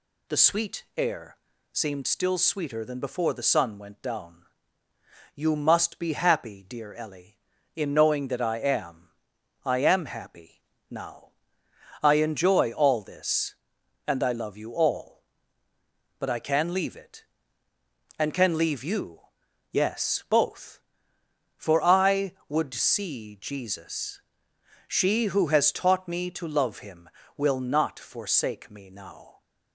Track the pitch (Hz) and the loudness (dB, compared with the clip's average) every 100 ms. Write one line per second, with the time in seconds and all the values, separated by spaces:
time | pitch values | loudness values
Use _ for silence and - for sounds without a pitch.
0 | _ _ _ 147 - 208 220 - _ - | _ _ _ 2 4 2 -4 -8 _ -2
1 | 127 92 82 - _ _ _ - 147 143 | -2 -2 -12 -20 _ _ _ -4 -2 -2
2 | 131 - 185 185 - 202 156 113 110 127 | -4 -2 0 2 0 -2 -6 -6 -6 -6
3 | 131 - 165 123 113 160 123 101 101 104 | -6 0 0 0 2 2 2 -4 -12 -8
4 | 127 110 85 85 _ _ _ _ _ _ | -6 -6 -8 -18 _ _ _ _ _ _
5 | _ - - - 156 151 147 165 - - | _ -20 -20 -4 -2 2 4 4 2 -4
6 | 170 143 175 160 113 98 95 117 107 101 | -6 0 2 2 -2 -14 -12 -10 -10 -10
7 | 113 95 90 _ _ _ _ - 143 147 | -10 -12 -20 _ _ _ _ -4 0 6
8 | 156 147 135 120 117 113 139 123 87 82 | 6 4 0 -2 0 0 0 0 -4 -18
9 | _ _ _ _ _ _ 135 127 147 190 | _ _ _ _ _ _ -2 2 4 2
10 | 143 120 98 87 82 _ _ _ _ 117 | -2 -10 -12 -16 -20 _ _ _ _ -10
11 | 87 - - _ _ _ _ _ - - | -10 -14 -20 _ _ _ _ _ -20 0
12 | 147 151 156 151 175 185 120 110 143 120 | 2 4 2 2 4 4 2 2 2 2
13 | 101 85 - - - _ _ _ _ _ | -4 -12 -6 -4 -6 _ _ _ _ _
14 | - 135 127 120 107 98 110 120 160 90 | -4 0 0 -2 -6 -8 -8 2 2 2
15 | - - _ _ _ _ _ _ _ _ | -10 -20 _ _ _ _ _ _ _ _
16 | _ _ 131 120 127 143 170 180 151 85 | _ _ -4 -4 0 0 0 -2 -4 -8
17 | 76 - _ _ _ _ _ _ _ _ | -20 -20 _ _ _ _ _ _ _ _
18 | _ - 156 165 185 160 165 135 135 208 | _ -4 -2 4 2 4 0 0 -4 -4
19 | 98 82 _ _ _ _ _ 135 143 - | -4 -12 _ _ _ _ _ 0 0 -2
20 | - - - 226 - - - - _ _ | -6 -6 2 2 2 -4 -20 -20 _ _
21 | _ _ _ _ _ _ - 156 165 190 | _ _ _ _ _ _ 2 4 6 6
22 | 190 196 196 _ _ 151 147 - - - | 6 2 -2 _ _ -2 -2 -2 -2 -2
23 | 196 127 107 101 - 139 117 90 82 - | -4 -8 -10 -12 -8 -8 -6 -8 -8 -10
24 | - - _ _ _ _ _ - _ - | -10 -12 _ _ _ _ _ -20 _ 0
25 | 185 220 220 180 156 151 - - 185 185 | 2 2 2 2 4 4 4 2 2 2
26 | 180 175 180 180 165 147 127 - 107 87 | 0 -4 -4 -6 -2 0 0 -2 -14 -16
27 | 87 - - - 143 131 127 147 131 - | -20 -20 -20 0 0 2 2 2 0 -4
28 | - 123 104 - 139 113 - 104 98 98 | -14 -10 -2 0 0 -4 -12 -18 -16 -14
29 | 95 76 80 - _ _ _ | -14 -14 -20 -20 _ _ _